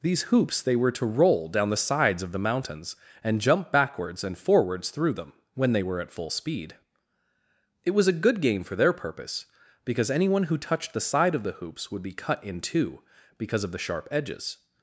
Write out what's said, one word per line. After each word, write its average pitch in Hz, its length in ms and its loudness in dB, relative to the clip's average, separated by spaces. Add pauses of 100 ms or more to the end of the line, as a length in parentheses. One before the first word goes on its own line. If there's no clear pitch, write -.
These 170 220 0
hoops - 380 2
they 127 140 2
were 123 180 4
to - 120 -2
roll 113 420 4
down 104 220 0
the 104 80 0
sides 117 460 0
of 90 80 -8
the 95 80 -4
mountains, 104 560 -4 (280)
and 110 180 0
jump 156 300 2
backwards 92 520 0
and 92 140 -6
forwards 92 520 2
through 151 240 -2
them, 82 200 -8 (200)
when 127 200 2
they 101 100 2
were 92 180 -2
at 82 100 -10
full 80 200 -8
speed. 101 440 -8 (1080)
It 180 80 0
was 202 160 6
a 165 160 2
good 220 180 4
game 107 220 2
for 95 120 -8
their 139 180 4
purpose, - 520 -8 (400)
because 120 240 0
anyone 190 340 2
who 156 140 0
touched - 360 -4
the 107 80 -4
side 165 340 2
of 117 80 -2
the 98 100 -4
hoops - 380 -12
would 98 120 -6
be 95 100 -8
cut - 300 -6
in 90 180 -8
two, 101 400 -4 (360)
because 107 260 -2
of 92 80 -4
the 87 80 -8
sharp 82 300 -6
edges. - 500 -6 (240)